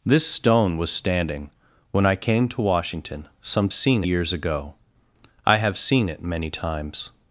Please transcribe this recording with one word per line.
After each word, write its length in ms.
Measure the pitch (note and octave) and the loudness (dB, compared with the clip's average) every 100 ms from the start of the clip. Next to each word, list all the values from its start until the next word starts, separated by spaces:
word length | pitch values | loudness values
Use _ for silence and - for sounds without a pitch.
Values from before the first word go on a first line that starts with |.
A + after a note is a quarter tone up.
This 220 | - D3+ | 4 2
stone 540 | - - A#2 A2+ G2+ E2 | 2 0 4 4 4 0
was 120 | E2 | -2
standing 600 | - G2 F2+ D#2+ D2 D2 _ _ _ _ | -2 0 0 -2 -6 -12 _ _ _ _
when 160 | G2+ G2 | 2 2
I 80 | |
came 340 | F#2+ - A2 B2 | 2 0 0 0
to 120 | - | 0
Washington, 680 | G#2 F2 - E2+ - D2 D2+ _ | 0 0 -2 -10 -10 -12 -14 _
some 300 | - - G2 | -4 0 0
seen 300 | - C3 A#2+ | 2 2 2
years 300 | F2 F2+ E2 | 2 0 0
ago; 420 | E2+ E2+ D2+ C#2+ - _ _ _ _ - _ - | -4 -4 -4 -6 -18 _ _ _ _ -20 _ 2
I 120 | G#2+ | 4
have 200 | A2 G2 | 2 -2
seen 300 | - C3+ G2 | 0 2 0
it 160 | D#2 | -4
many 260 | F2 E2 D#2+ | -6 -4 -4
times. 640 | - E2+ D#2 D2+ - - _ _ | -6 -6 -4 -6 -8 -12 _ _